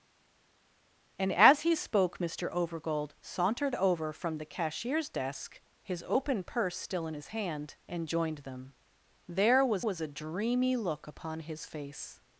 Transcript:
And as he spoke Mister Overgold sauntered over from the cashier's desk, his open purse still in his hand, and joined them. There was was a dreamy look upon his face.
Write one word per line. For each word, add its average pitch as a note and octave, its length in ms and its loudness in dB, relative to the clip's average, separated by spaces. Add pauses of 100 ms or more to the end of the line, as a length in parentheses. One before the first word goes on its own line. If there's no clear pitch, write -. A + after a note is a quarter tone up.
(1200)
And F#3+ 140 2
as B3 280 10
he E4 140 4
spoke F#3+ 460 2
Mister E3+ 300 -4
Overgold D#3+ 720 -2
sauntered A#3+ 540 0
over E3 380 2
from D#3+ 240 -2
the D3+ 80 -6
cashier's A#3+ 640 -2
desk, - 500 -6 (240)
his E3+ 240 -6
open A#3 380 0
purse G3+ 320 -2
still E3+ 280 -4
in D#3+ 100 -4
his D3 120 -10
hand, D#3+ 480 -4 (100)
and E3+ 220 -4
joined D#3+ 320 0
them. C3 360 -12 (520)
There A3 380 4
was G#3 200 0
was F3+ 200 -2
a D3+ 140 -4
dreamy A#3 640 0
look F#3 320 -2
upon D#3+ 320 -8
his D#3 260 -8
face. - 540 -10 (200)